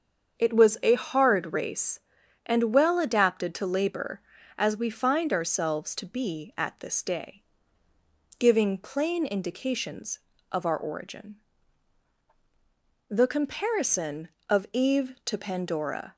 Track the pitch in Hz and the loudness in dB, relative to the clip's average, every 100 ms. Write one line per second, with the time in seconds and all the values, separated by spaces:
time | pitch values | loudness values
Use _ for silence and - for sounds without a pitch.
0 | _ _ _ _ 226 226 220 214 214 240 | _ _ _ _ 2 8 6 6 2 2
1 | - 262 262 196 156 151 - - - - | 2 4 4 4 0 -4 -4 -4 -4 -4
2 | _ _ _ _ - 233 226 254 320 349 | _ _ _ _ -2 0 4 4 4 2
3 | 294 214 185 - 175 - 185 190 196 - | 0 2 2 2 -8 -4 -2 0 -2 -2
4 | - - _ - - - 214 214 233 220 | -8 -10 _ -20 -20 -2 -2 0 -4 0
5 | 254 277 311 185 165 - 160 156 - - | 0 0 0 -2 -2 -2 -2 -2 -4 -8
6 | 180 254 240 156 156 - 156 _ - - | -8 -6 -4 -6 -10 -6 -6 _ -6 -4
7 | - 170 - - _ _ _ _ _ _ | -2 -4 -6 -18 _ _ _ _ _ _
8 | _ _ _ - 240 226 208 190 - 285 | _ _ _ 4 4 6 2 -2 -6 -4
9 | 320 349 320 196 175 - 262 247 170 131 | -2 -2 -2 -2 -6 -6 -6 -4 -6 -10
10 | - - _ _ _ 185 165 156 156 156 | -10 -10 _ _ _ -4 -2 -2 -4 -8
11 | - - - 208 _ _ _ _ _ _ | -12 -16 -18 -20 _ _ _ _ _ _
12 | _ _ _ _ _ _ _ _ _ _ | _ _ _ _ _ _ _ _ _ _
13 | _ 208 254 285 285 - 427 440 254 - | _ 2 2 2 -2 -2 -2 0 2 0
14 | 156 147 165 _ - 202 196 247 262 277 | 0 -6 -10 _ 0 0 0 0 2 0
15 | 262 - - 208 202 185 180 160 147 - | -2 -8 -8 -6 -4 -4 -2 -2 -2 -6
16 | - | -8